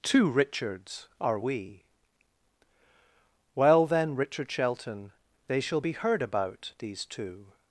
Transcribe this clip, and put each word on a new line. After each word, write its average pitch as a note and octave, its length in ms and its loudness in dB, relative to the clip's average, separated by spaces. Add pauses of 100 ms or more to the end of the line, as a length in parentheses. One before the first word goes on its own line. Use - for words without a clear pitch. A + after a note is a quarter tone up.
Two A#3 260 4
Richards A#2 760 -2 (120)
are A2+ 200 0
we. G#2 440 -6 (1700)
Well, D#3 300 8
then, D#3+ 300 0
Richard C3+ 340 -4
Shelton, A2+ 600 -4 (360)
they C3+ 120 0
shall D3+ 220 -2
be D#3+ 140 -4
heard A3 280 -2
about, G2+ 580 -4
these G2+ 260 -10
two! G2 420 -12 (240)